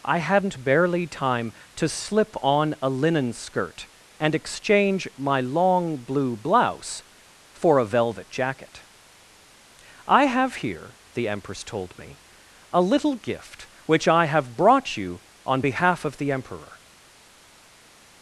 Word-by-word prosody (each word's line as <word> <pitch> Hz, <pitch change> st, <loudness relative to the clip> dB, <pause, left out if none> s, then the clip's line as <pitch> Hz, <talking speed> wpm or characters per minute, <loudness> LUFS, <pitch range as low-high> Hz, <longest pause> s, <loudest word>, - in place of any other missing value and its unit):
"I 170 Hz, -, +1 dB
hadn't 195 Hz, -4 st, 0 dB
barely 175 Hz, +6 st, +2 dB
time 125 Hz, -6 st, -3 dB, 0.2 s
to 165 Hz, -, 0 dB
slip 210 Hz, -, -1 dB
on 150 Hz, +2 st, +2 dB
a 130 Hz, -, 0 dB
linen 135 Hz, -2 st, 0 dB
skirt -, -, -7 dB, 0.3 s
and 155 Hz, +1 st, +1 dB
exchange 195 Hz, +2 st, +1 dB
my 140 Hz, 0 st, 0 dB
long 170 Hz, +4 st, +1 dB
blue 130 Hz, 0 st, -3 dB
blouse 105 Hz, -, 0 dB, 0.5 s
for 160 Hz, -5 st, +3 dB
a 125 Hz, -, +3 dB
velvet 115 Hz, +1 st, -1 dB
jacket. 130 Hz, +1 st, -6 dB, 1.2 s
"'I -, -, +7 dB
have 260 Hz, -1 st, +1 dB
here,' -, -, -9 dB, 0.2 s
the 120 Hz, -2 st, -3 dB
empress 105 Hz, -2 st, -8 dB
told 90 Hz, -, -10 dB
me, -, -, -19 dB, 0.5 s
'a 175 Hz, -, +4 dB
little 285 Hz, +9 st, +2 dB
gift 235 Hz, -, -11 dB, 0.2 s
which 160 Hz, +2 st, +2 dB
I 170 Hz, 0 st, +6 dB
have 150 Hz, -6 st, -1 dB
brought 265 Hz, -, +4 dB
you 90 Hz, -4 st, -8 dB, 0.2 s
on 130 Hz, 0 st, 0 dB
behalf 170 Hz, +5 st, +1 dB
of 150 Hz, -4 st, -5 dB
the 145 Hz, -1 st, -3 dB
Emperor. 105 Hz, -, -9 dB
150 Hz, 130 wpm, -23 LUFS, 130-180 Hz, 1.2 s, I